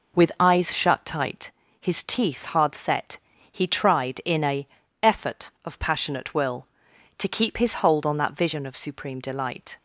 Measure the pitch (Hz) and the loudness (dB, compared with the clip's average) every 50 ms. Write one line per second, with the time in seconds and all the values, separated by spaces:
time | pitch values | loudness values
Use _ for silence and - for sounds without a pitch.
0 | _ _ _ 175 175 170 - - 180 180 180 180 175 - - - - 180 160 - | _ _ _ 4 4 4 4 4 4 6 6 4 2 0 -2 0 2 2 2 2
1 | _ - - 156 135 - - _ - - _ _ _ _ _ _ - 185 170 - | _ -8 -4 -4 -4 -4 -6 _ -12 -14 _ _ _ _ _ _ -4 -2 -2 0
2 | - - - - 240 165 131 - - - - 165 151 147 - - - - 143 123 | -2 -2 -2 0 0 -2 -2 -4 -12 0 2 2 2 2 0 -2 -2 0 -2 -2
3 | - _ - - _ _ _ _ _ _ _ - 185 180 - - - 202 175 143 | -2 _ -16 -16 _ _ _ _ _ _ _ -2 0 0 0 2 4 4 4 4
4 | 127 127 131 - - 175 165 156 151 143 139 139 139 _ _ _ _ _ _ _ | 0 -4 -6 -8 -2 -2 0 0 2 0 -2 -2 -6 _ _ _ _ _ _ _
5 | - 220 202 - - 135 - _ - - _ _ _ - - _ - - 156 - | 4 4 4 4 -6 -8 -6 _ -14 -14 _ _ _ -14 -12 _ -2 -2 -2 -2
6 | - - 143 127 - - - 156 139 131 123 127 - _ _ _ _ _ _ _ | -2 -4 -6 -6 -8 -4 -2 -2 0 0 -4 -8 -12 _ _ _ _ _ _ _
7 | _ _ _ - - 190 - - 180 175 _ - 240 226 - - - 170 156 151 | _ _ _ -6 -4 -4 0 0 0 0 _ 0 0 0 0 2 4 4 4 4
8 | 143 151 147 147 147 - 147 - 175 160 156 151 139 135 131 - - 151 139 - | 2 0 0 0 -2 -2 0 0 -2 0 0 -4 -6 -8 -10 -8 -10 -10 -10 -10
9 | - 139 131 131 - 135 131 135 135 123 - - _ - - _ | -10 -10 -8 -8 -8 -6 -4 -4 -4 -4 -6 -8 _ -14 -14 _